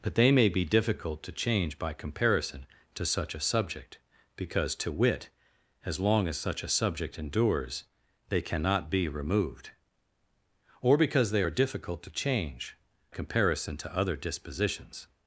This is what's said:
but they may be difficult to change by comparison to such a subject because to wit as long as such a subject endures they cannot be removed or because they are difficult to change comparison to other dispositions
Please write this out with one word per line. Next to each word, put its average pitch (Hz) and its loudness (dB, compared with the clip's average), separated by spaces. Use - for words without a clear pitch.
but 90 -4
they 123 8
may 123 6
be 90 2
difficult 90 0
to - -10
change 95 -2
by 80 -4
comparison 78 -2
to 87 -2
such - -2
a 78 -8
subject - -2
because 82 -2
to - -4
wit 87 0
as 78 -4
long 101 4
as 80 -2
such - -4
a 85 -8
subject 82 -2
endures 78 0
they 92 2
cannot 85 0
be 92 2
removed 73 -2
or 131 6
because 135 2
they 104 2
are 85 2
difficult 98 -2
to - -14
change 92 -4
comparison 82 -2
to - -10
other 92 0
dispositions - -6